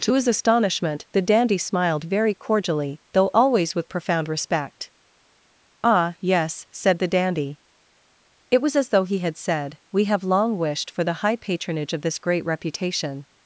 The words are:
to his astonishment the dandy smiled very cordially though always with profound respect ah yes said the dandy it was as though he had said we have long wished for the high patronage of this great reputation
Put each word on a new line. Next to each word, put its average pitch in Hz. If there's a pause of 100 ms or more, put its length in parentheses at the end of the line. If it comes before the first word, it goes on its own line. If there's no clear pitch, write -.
to 254
his 262
astonishment 208
the -
dandy 214
smiled 170
very 202
cordially 151 (120)
though 190
always 226
with 170
profound 165
respect - (920)
ah 175
yes 180
said 180
the 180
dandy 170 (920)
it 247
was 294
as 277
though 190
he 190
had 175
said 147 (140)
we 202
have 196
long 196
wished 151
for -
the 165
high 214
patronage 165
of 156
this 160
great 175
reputation 160 (200)